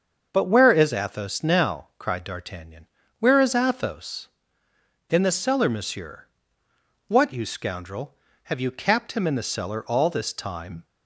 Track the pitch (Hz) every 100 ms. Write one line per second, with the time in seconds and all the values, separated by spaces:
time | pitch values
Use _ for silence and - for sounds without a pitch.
0 | _ _ _ 190 185 226 262 160 156 113
1 | 101 - 98 - 156 180 127 76 - _
2 | - 90 87 90 - 90 80 80 80 _
3 | _ _ 233 269 269 240 254 - 104 80
4 | - - - _ _ _ _ _ _ _
5 | _ 170 190 - - 269 170 110 - 104
6 | 80 57 _ _ _ _ _ _ _ _
7 | _ 220 294 127 110 - 107 90 87 101
8 | 143 _ _ _ - 131 127 - - 226
9 | - 226 175 131 - - 92 107 - 120
10 | 165 147 - - 101 85 87 82 - _